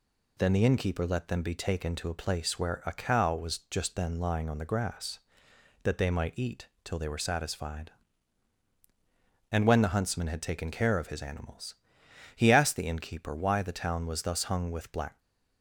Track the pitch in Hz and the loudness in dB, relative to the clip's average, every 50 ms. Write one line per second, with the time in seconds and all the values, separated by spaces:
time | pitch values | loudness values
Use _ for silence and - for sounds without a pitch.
0 | _ _ _ _ _ _ _ - 95 92 95 98 110 127 135 113 - 101 87 - | _ _ _ _ _ _ _ 0 2 4 6 6 6 6 4 4 2 -2 -2 0
1 | 87 87 92 85 - - 90 87 82 87 85 - - - 95 90 - 85 85 - | -2 0 0 -2 -2 -2 -4 -2 -2 -2 -6 -4 -2 -2 -2 0 -2 -4 -4 -2
2 | - 85 82 - - 98 92 85 80 - - - 90 87 90 - - 82 - - | -4 -6 -6 -4 -2 -2 -2 0 -2 -4 -4 -2 -2 -2 -2 -4 -6 -8 -8 -6
3 | - - 123 120 98 80 82 82 82 85 - - _ _ - 98 87 - _ - | -2 0 2 4 4 2 0 -2 -4 -6 -8 -8 _ _ -4 -4 -4 -2 _ -2
4 | 90 80 85 85 87 87 85 80 80 80 76 76 78 78 110 113 120 92 - - | -2 -2 -2 -2 0 0 0 0 -2 -4 -4 -6 -4 -2 -2 -2 -2 -4 -6 -8
5 | - - - - _ _ _ - _ - - - _ _ _ _ _ 101 - - | -10 -12 -12 -12 _ _ _ -20 _ -20 -20 -20 _ _ _ _ _ -2 0 2
6 | 95 90 87 87 82 85 - - 127 120 113 - - _ _ _ _ - 87 80 | 2 2 2 2 0 -2 -2 -4 -4 -4 -4 -8 -16 _ _ _ _ -6 -4 -4
7 | 80 76 73 76 - - 87 82 82 73 - - 78 76 76 76 80 85 - _ | -2 -4 -4 -4 -2 -2 -2 -2 -2 -4 -6 -8 -8 -8 -8 -8 -12 -14 -16 _
8 | _ _ _ _ _ _ _ _ _ _ _ _ _ _ _ _ _ _ _ _ | _ _ _ _ _ _ _ _ _ _ _ _ _ _ _ _ _ _ _ _
9 | _ _ _ _ _ _ _ _ _ _ 107 107 104 110 117 117 110 90 90 101 | _ _ _ _ _ _ _ _ _ _ 2 4 6 8 8 8 6 4 4 2
10 | 92 - - - 87 80 82 80 - - 85 - 87 82 - - 117 117 107 87 | 0 0 -2 -2 -2 -4 -4 -4 -4 -6 -6 -4 -6 -8 -2 0 0 2 2 0
11 | 76 - 82 73 76 71 73 78 - - - - - - - _ _ _ _ _ | -2 -4 -8 -8 -8 -10 -10 -10 -12 -14 -16 -16 -16 -16 -16 _ _ _ _ _
12 | _ _ - - - - - - 117 113 117 139 147 - - - 87 85 82 80 | _ _ -20 -20 -20 -20 0 4 6 8 8 8 6 4 -2 -2 -4 -4 -4 -4
13 | - - 85 78 - - 76 78 87 98 101 101 92 87 82 - - 85 85 85 | -6 -8 -12 -10 -8 -8 -6 -2 2 2 2 2 0 -4 -8 -4 -2 -2 0 0
14 | 85 82 80 78 - 90 85 - - - 95 90 87 85 85 82 - - - 87 | -2 -2 -4 -2 -2 -2 -2 -2 -2 -2 -2 -2 0 -2 -4 -6 -8 -6 -6 -6
15 | 76 71 - _ _ _ _ _ _ _ _ _ | -6 -6 -10 _ _ _ _ _ _ _ _ _